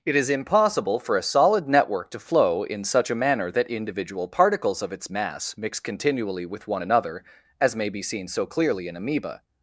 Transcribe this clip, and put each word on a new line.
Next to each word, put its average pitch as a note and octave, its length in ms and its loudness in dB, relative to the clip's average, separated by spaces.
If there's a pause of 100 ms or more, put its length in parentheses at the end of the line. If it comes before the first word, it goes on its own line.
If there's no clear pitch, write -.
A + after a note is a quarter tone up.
It D3 120 -2
is C#3 160 2
impossible C3+ 680 2
for A2+ 160 0
a F#2 60 2
solid E3 480 4
network G#2 400 2
to A2+ 100 -10
flow G2+ 440 4
in G2+ 200 -6
such B2 280 2
a A#2 40 0
manner A2+ 360 0
that A#2+ 180 0
individual G2 580 -4
particles F3+ 540 2
of F#2 100 -6
its F#2 200 -10
mass F#2 460 -6
mix G#2+ 220 -6
continually G#2+ 640 -2
with F2+ 240 -10
one G2 160 -2
another, F#2 440 0 (340)
as B2+ 160 2
may G#2+ 140 -4
be G2 120 -8
seen F#2 280 -8
so G2+ 160 -2
clearly G#2+ 420 -2
in E2+ 80 -10
Amoeba. G2+ 460 -6 (220)